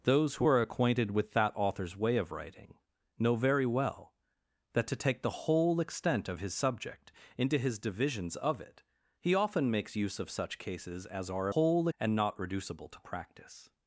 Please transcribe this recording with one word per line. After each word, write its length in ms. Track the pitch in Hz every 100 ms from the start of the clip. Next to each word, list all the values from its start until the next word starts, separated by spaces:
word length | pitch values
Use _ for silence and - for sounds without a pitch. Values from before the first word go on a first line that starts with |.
Those 320 | - 139 151
who 120 | - 160
are 140 | 127
acquainted 520 | 113 - 120 120 107
with 220 | 104 104
that 180 | 117 107 -
author's 420 | 101 95 90 98
way 180 | 110 120
of 160 | 82
writing, 440 | 78 78 - - - _ _ _ _
know 180 | 113 120
very 300 | 127 139 127
well, 480 | 123 - - - _ _ _ _ _ _
that 160 | - -
to 80 | 127
take 280 | 139 123
the 180 | 113 -
whole 400 | - 160 165 170
extent 480 | 165 - 175 123 92
of 100 | 87
his 140 | 98
subject 580 | - 135 120 - - - - - -
into 220 | 131 143
his 220 | 127 107
divisions 580 | 113 95 143 117 87 -
of 240 | 147 120
it, 200 | - - _ _ _ _
he 160 | 180 185
often 340 | 208 165 131
makes 280 | 110 - 107
use 200 | 101 -
of 120 | 92
such 280 | - 87 -
cases 480 | - 90 - 87 92
as 240 | 95 92
are 200 | 95 98
whole, 400 | 147 160 170 165 -
and 160 | 113
not 240 | 107 104 -
reducible 500 | 92 95 - 78 76
to 120 | -
practice. 720 | - 87 85 - - - - _